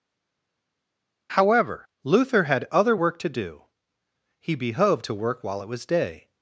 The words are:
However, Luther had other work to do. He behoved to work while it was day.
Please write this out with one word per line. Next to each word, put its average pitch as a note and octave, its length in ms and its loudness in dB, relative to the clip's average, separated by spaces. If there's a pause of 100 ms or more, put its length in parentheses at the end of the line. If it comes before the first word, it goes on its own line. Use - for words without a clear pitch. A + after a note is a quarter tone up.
(1400)
However, G3 480 2 (180)
Luther G#3 460 2
had B2+ 220 0
other G#3 240 4
work E3+ 240 -2
to F3 100 -6
do. F#2 360 -8 (760)
He E3 160 -4
behoved A#2+ 500 0
to A#2 80 -6
work A2+ 300 -6
while G2+ 180 -6
it G2 60 -14
was A#2+ 160 -10
day. A2+ 460 -4 (120)